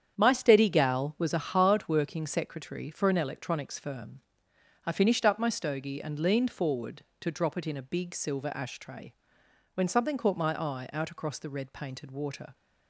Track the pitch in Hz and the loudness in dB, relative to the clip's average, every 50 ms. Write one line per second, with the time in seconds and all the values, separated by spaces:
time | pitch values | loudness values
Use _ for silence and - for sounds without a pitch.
0 | _ _ _ - 202 240 269 - - - 220 208 226 196 151 160 139 131 127 127 | _ _ _ 4 6 6 6 6 8 8 10 10 8 6 4 4 4 4 2 0
1 | 139 147 - _ 170 151 - 156 - - - 190 185 190 208 214 - - 160 151 | -2 -4 -2 _ -2 0 0 -2 -4 2 4 6 6 6 4 2 0 0 0 0
2 | 147 - - 165 156 147 - 165 147 - - 160 - - 139 131 127 143 - - | 0 0 -4 -8 -6 -2 -2 -4 -4 -4 -10 -14 -12 -10 -10 -10 -10 -10 -4 0
3 | 202 196 185 180 147 131 - - - - 170 151 135 - - - - 147 135 127 | 2 2 4 2 0 -2 -4 -8 -4 -4 -2 -2 -4 -8 -12 -10 -8 -8 -8 -8
4 | 98 120 127 135 _ _ _ _ _ _ _ _ _ _ _ _ _ 170 160 - | -10 -12 -14 -18 _ _ _ _ _ _ _ _ _ _ _ _ _ -6 2 4
5 | 196 214 247 - - 214 202 - 226 233 - - - 151 139 135 131 139 139 143 | 4 4 4 4 4 2 2 4 -2 -2 -2 -2 -4 -4 -4 -4 -6 -6 -8 -6
6 | - 151 151 147 160 180 208 240 254 240 - - 185 156 139 123 117 117 - - | -6 -6 -4 0 2 2 2 2 2 0 -2 0 0 0 0 -2 -4 -8 -10 -12
7 | - _ _ _ - 170 151 - 175 151 - 175 156 160 147 139 131 _ - 175 | -20 _ _ _ -6 -6 -2 -2 -2 -2 -2 -4 -6 -4 -6 -6 -6 _ -4 -4
8 | 180 175 - - - 151 139 135 131 147 - 131 135 123 - - - - 131 123 | -4 -6 -8 -8 -6 -4 -4 -4 -4 -6 -6 -6 -8 -8 -10 -14 -14 -14 -14 -14
9 | - - _ _ _ _ _ _ _ _ _ _ _ _ _ - 185 180 - 240 | -16 -16 _ _ _ _ _ _ _ _ _ _ _ _ _ -2 -2 2 0 0
10 | 233 302 294 254 - 208 185 180 165 156 160 - 160 147 135 127 131 - - 151 | 0 0 -6 0 0 0 0 0 -2 -2 -2 -4 -4 -6 -6 -6 -8 -8 -6 -6
11 | 160 160 - - - 151 127 - - 151 135 143 135 131 - - 147 135 131 - | -6 -6 -6 -6 -6 -6 -6 -6 -12 -8 -8 -8 -10 -10 -10 -12 -10 -10 -10 -12
12 | - 135 131 139 147 143 131 - - 123 123 _ _ _ _ _ _ | -14 -12 -8 -8 -6 -6 -8 -10 -14 -16 -18 _ _ _ _ _ _